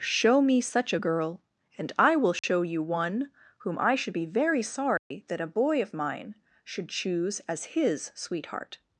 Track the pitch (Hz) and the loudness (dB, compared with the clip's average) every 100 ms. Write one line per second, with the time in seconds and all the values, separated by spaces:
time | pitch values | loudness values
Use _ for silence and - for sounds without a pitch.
0 | - - 220 269 269 254 240 233 247 175 | -2 2 6 6 6 4 4 -2 0 0
1 | 165 165 160 175 _ _ _ - 156 - | 0 0 -2 -6 _ _ _ -8 -4 4
2 | 269 320 208 170 - 180 175 165 156 170 | 6 6 2 2 0 0 0 -2 -2 -2
3 | 170 214 277 _ - _ 190 165 208 262 | -2 -2 -6 _ -20 _ -6 0 2 0
4 | - 175 165 208 311 302 214 - 277 185 | -2 -4 -2 0 2 0 -2 -4 -2 -2
5 | _ 165 - 170 165 214 277 302 196 156 | _ -14 -8 -6 -2 0 2 2 -2 -4
6 | 147 135 - - _ _ - - 165 - | -4 -4 -12 -16 _ _ -12 -10 -8 -6
7 | 190 175 180 196 - 165 - 320 269 147 | -2 -2 -2 -4 -6 -8 -4 0 0 0
8 | - - - 175 - - - - _ | -6 -14 -8 -8 -6 -12 -12 -18 _